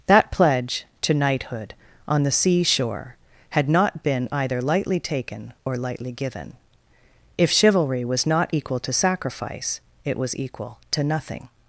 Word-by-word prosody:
That 205 +3 +7
pledge 130 -8 +2 0.2
to 155 - +3
knighthood, 130 -7 -2 0.3
on 150 -1 +2
the 140 - +1
sea 175 +5 +4
shore, 125 -5 0 0.4
had 150 -2 +1
not 170 -1 +2
been 130 -4 0
either 130 -3 -2
lightly 180 +6 0
taken 120 -7 -6
or 130 -1 -3
lightly 125 0 -6
given. 120 - -8 0.8
If 170 -2 +4
chivalry 160 - +4
was 125 0 +1
not 160 +2 +2
equal 135 -5 -3
to 130 +1 -5
sacrifice, 185 -5 -1 0.2
it - - -2
was 130 -1 -3
equal 125 -3 -9
to 155 -2 +2
nothing. 145 -3 -4
135 Hz, 150 wpm, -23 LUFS, 125-160 Hz, 0.8 s, That